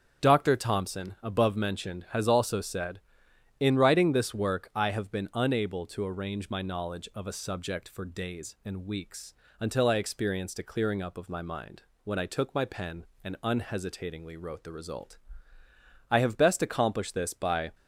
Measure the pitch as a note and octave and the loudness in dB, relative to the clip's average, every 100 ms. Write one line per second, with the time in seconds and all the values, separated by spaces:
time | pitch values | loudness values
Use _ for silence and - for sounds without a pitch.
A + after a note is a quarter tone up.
0 | _ _ C3+ C#3+ - B2+ A#2+ G2+ F#2 F#2+ | _ _ 6 6 6 2 2 0 0 -6
1 | F#2 G2 A2+ G2 A2+ G#2 G2+ G2+ F#2+ F2+ | -8 -8 -2 4 4 4 -2 -2 -6 -8
2 | - A2+ A2 A#2+ B2 G#2 - F#2+ F2 F#2+ | -4 -2 4 4 4 -4 -4 -6 -6 -8
3 | _ _ _ _ _ _ C3+ C3 C3 D#3+ | _ _ _ _ _ _ 4 8 8 8
4 | F3 C3 A#2 G#2+ G2+ F#2 - G#2+ G#2+ G#2+ | 6 4 0 -2 0 -2 -4 -2 0 0
5 | G2 G#2 G2 A#2 B2+ B2 G2+ F#2 E2+ - | -4 -4 -4 0 2 2 0 -4 -6 -4
6 | F#2+ F#2 G2 G2+ F#2+ F#2+ F#2 F2+ F2 F2 | -4 -2 -4 -4 -4 -4 -2 -4 -4 -6
7 | - G#2+ F#2+ - - F#2 F2+ F2+ - - | -10 -8 -8 -8 -6 -6 -4 -6 -6 -10
8 | F2+ E2+ F2+ F2 D#2 - G#2 F#2+ F2+ G#2 | -8 -6 -6 -8 -12 -12 -8 -8 -4 -6
9 | E2+ - - _ _ _ A2+ C3 A#2+ A2 | -6 -16 -18 _ _ _ -2 4 4 4
10 | G2+ - G#2 F#2+ F#2 - - - G#2+ G2+ | 0 -2 0 0 -4 -8 -6 -2 0 0
11 | F2+ F2+ F2 F2 E2+ D#2+ G#1 - _ _ | -4 -8 -8 -8 -6 -8 -10 -18 _ _
12 | - G2+ F2+ - C3+ C#3 B2+ - F2 E2 | -4 -2 -2 -2 -2 -2 -4 -4 -8 -8
13 | - _ F#2+ F#2 A2+ A#2+ G2+ G2+ F#2 - | -14 _ -10 -4 0 0 0 -4 -6 -6
14 | F2+ D#2+ E2 E2 E2+ D2+ - D#2+ E2 C2 | -8 -8 -12 -10 -10 -10 -10 -10 -8 -8
15 | - - - - - - - - - - | -10 -20 -16 -16 -16 -20 -20 -20 -20 -20
16 | _ A#2 B2 A2 D#3+ - D#3+ - A#2 G#2+ | _ 4 4 6 4 4 -2 2 2 2
17 | F#2+ F#2+ F2 - F2+ E2+ E2 - | -4 -2 -4 -2 0 0 -2 -10